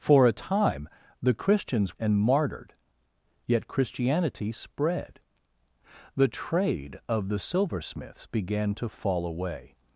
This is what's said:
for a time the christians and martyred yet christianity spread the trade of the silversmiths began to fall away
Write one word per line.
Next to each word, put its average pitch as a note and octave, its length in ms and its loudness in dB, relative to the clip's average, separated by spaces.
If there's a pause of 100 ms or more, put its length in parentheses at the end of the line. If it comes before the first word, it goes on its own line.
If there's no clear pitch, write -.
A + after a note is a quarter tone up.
for C3+ 240 6
a A#2 80 6
time G#2+ 560 -2 (320)
the B2 140 4
christians G#2+ 640 0
and G#2+ 200 2
martyred B2+ 560 0 (720)
yet A#2 200 0
christianity C3 880 -2
spread - 640 -6 (960)
the C3+ 140 2
trade A#2 720 -2 (100)
of G#2 220 0
the G#2 80 0
silversmiths B2 880 -4
began G#2 480 -2
to A2+ 160 -6
fall F2+ 360 -2
away E2 500 -6 (200)